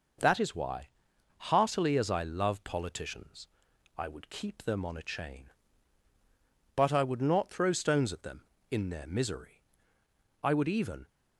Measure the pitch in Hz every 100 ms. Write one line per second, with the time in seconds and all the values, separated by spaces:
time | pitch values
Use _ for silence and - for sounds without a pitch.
0 | _ _ 143 185 208 85 67 65 71 _
1 | _ _ _ _ - 170 220 - 165 139
2 | 104 90 82 85 101 104 - 87 87 -
3 | 80 - - - - _ _ _ _ -
4 | 82 78 - - 208 - - 104 90 82
5 | - - 78 65 67 _ _ _ _ _
6 | _ _ _ _ _ _ _ - 139 143
7 | 135 123 139 180 - - 180 175 - 147
8 | 120 87 - 69 _ _ _ 117 95 82
9 | 73 98 123 65 64 _ _ _ _ _
10 | _ _ _ _ 139 151 147 214 135 71
11 | 65 _ _